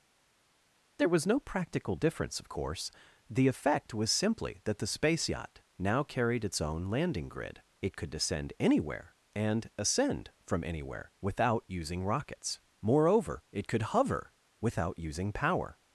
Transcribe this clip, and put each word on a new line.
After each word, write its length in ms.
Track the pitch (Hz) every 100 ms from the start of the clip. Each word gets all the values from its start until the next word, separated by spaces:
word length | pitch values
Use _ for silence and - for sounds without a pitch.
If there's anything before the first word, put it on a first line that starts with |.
| _ _ _ _ _ _ _ _ _ -
There 100 | 180
was 180 | 170 190
no 120 | 269
practical 560 | - 190 175 - -
difference, 440 | 82 156 - 69 -
of 120 | -
course. 420 | 73 67 82 - - - _ _
The 180 | 113 131
effect 480 | - - 302 -
was 160 | 107 110
simply 480 | - 196 220 62 -
that 140 | - 104
the 80 | 101
space 420 | - 151 165 -
yacht 320 | 76 117 - _ -
now 240 | 95 120
carried 400 | 147 131 117 120
its 180 | 104 -
own 260 | 78 80 92
landing 420 | 117 175 104 67
grid. 340 | 64 50 50 _ _
It 140 | 98
could 160 | - 82
descend 420 | 78 - 78 71 -
anywhere 560 | 202 294 73 57 - _ _
and 380 | 104 107 110 - -
ascend 520 | 104 - 277 67 - _
from 180 | - 92
anywhere 500 | 78 82 67 55 - _
without 420 | 98 - 120 113 -
using 360 | 92 78 87
rockets. 560 | 95 127 - - - - _ _
Moreover, 640 | 104 147 160 220 170 127 _
it 140 | 101 -
could 160 | 113
hover 500 | 110 220 262 82 - _ _ _
without 380 | 113 - 85 -
using 320 | 82 76 98
power. 480 | - 147 170 - - _